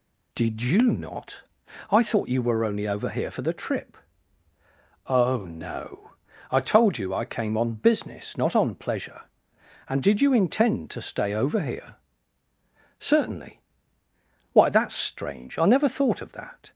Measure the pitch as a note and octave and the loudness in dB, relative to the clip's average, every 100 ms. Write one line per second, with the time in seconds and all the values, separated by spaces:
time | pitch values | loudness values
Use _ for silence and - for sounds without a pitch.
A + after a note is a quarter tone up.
0 | _ _ _ - A#2 A2 B2 F#3 B3 G#2 | _ _ _ -2 -2 0 0 2 2 0
1 | D#2 - - - _ _ _ - - G#3+ | -4 -10 -12 -20 _ _ _ -20 0 2
2 | A#3 G#3 B2 B2+ A#2+ A2+ A2 G#2 G#2 G#2 | 4 0 2 0 2 0 0 -2 -2 -2
3 | A2+ A#2+ F2 - B2+ E3+ - C#4+ - - | -2 -4 -4 -4 -4 -4 -4 -4 -6 -20
4 | _ _ _ _ _ _ _ _ _ _ | _ _ _ _ _ _ _ _ _ _
5 | - B2+ B2 B2+ F#2 E2 F2 C#2+ - - | 0 2 2 0 -4 -10 -8 -8 -8 -14
6 | - _ _ - - C3 - A3 A3+ C#3+ | -18 _ _ -20 -2 -2 4 4 6 0
7 | F#2+ F#2+ A#2 - A2 A2 A#2 A2 A#3 A#3 | -2 -2 -4 -4 -2 0 -2 2 2 2
8 | - - - - C#3+ A#3 C#3 F#2 - A2 | -4 -14 -12 -2 0 2 0 -2 -4 -4
9 | - - - _ _ _ _ - - C3+ | -6 -14 -20 _ _ _ _ -20 -6 0
10 | F3+ G#3 C#4 B3+ F#3 - A#3 A2 D#2+ B2 | 2 2 2 2 2 2 2 2 -4 -10
11 | - - G#2 G#2 C#3 G3+ C#3+ D2+ - - | -6 -4 -2 0 0 0 -2 -6 -10 -20
12 | _ _ _ _ _ _ _ _ _ _ | _ _ _ _ _ _ _ _ _ _
13 | - D4+ A2+ F2 C2+ - _ _ _ _ | 0 0 0 -8 -10 -18 _ _ _ _
14 | _ _ _ _ _ A3 C#3+ G#3+ A#3 - | _ _ _ _ _ 4 6 2 0 -6
15 | - - D2+ C2+ - - E3+ C4 C4+ - | -8 -6 -8 -8 -10 0 4 4 2 0
16 | C4+ - - - - - - | 0 0 -6 -12 -14 -18 -20